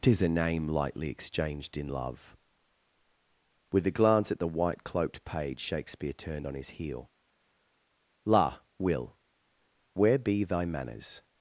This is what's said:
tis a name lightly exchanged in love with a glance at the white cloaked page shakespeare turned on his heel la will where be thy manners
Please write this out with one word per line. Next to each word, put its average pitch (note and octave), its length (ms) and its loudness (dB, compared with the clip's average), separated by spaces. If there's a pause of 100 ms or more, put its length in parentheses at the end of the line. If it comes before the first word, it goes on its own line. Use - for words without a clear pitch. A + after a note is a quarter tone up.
tis G#2 220 4
a F2 60 4
name E2 380 0
lightly D2+ 420 -2
exchanged D2 680 -4
in C#2+ 140 -6
love B1+ 480 -8 (1400)
with F#2+ 120 4
a F#2 60 4
glance A2 400 4
at - 80 -2
the F2 80 -2
white E2 380 -2
cloaked - 400 -2
page C#2+ 340 -6
shakespeare - 540 -6
turned D2 340 -8
on C#2 80 -6
his C2+ 240 -10
heel C2 320 -8 (1200)
la G2 320 4 (200)
will D2 380 0 (800)
where A2 220 6
be G#2 260 0
thy F2 220 0
manners B1 560 -8 (180)